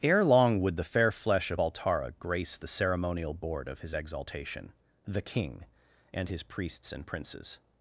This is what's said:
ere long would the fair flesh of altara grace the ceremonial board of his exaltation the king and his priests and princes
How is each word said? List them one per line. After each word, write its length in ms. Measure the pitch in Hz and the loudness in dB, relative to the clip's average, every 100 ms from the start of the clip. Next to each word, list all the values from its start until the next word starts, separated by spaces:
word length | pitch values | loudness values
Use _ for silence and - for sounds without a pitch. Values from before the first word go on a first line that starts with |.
ere 200 | 143 196 | 4 4
long 380 | 180 127 123 104 | 8 8 8 6
would 160 | 92 85 | 2 0
the 60 | |
fair 280 | 85 117 113 | 0 4 4
flesh 400 | - 110 98 - | 2 2 2 2
of 100 | 87 | 0
altara 540 | 82 - 95 82 64 - | 0 0 0 0 -2 -8
grace 380 | 87 87 85 - | -2 -2 -2 -4
the 100 | - | -2
ceremonial 680 | - 95 90 87 87 78 | 0 2 2 0 -2 -4
board 340 | 78 82 78 65 | -4 -4 -4 -6
of 140 | 67 | -8
his 140 | 80 | -6
exaltation 800 | 78 78 78 71 76 71 - 50 _ _ _ - | -6 -6 -8 -8 -8 -8 -10 -12 _ _ _ -6
the 160 | 98 | -6
king 420 | - 123 78 53 85 _ _ _ _ | -2 -4 -4 -8 -16 _ _ _ _
and 160 | - 90 | -6 -4
his 140 | 90 | -6
priests 500 | - - 85 - - | -6 -6 -6 -6 -8
and 140 | 69 - | -10 -8
princes 520 | 82 - - - - _ _ | -8 -8 -8 -8 -10 _ _